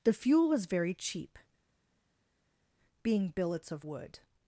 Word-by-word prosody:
The 225 - +6
fuel 305 - +5
was 290 - +1
very 175 0 -1
cheap, - - -7 1.6
being 210 -5 +1
billets 170 -1 -4
of 150 -1 -9
wood. 150 -4 -12
185 Hz, 120 wpm, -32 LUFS, 165-230 Hz, 1.6 s, The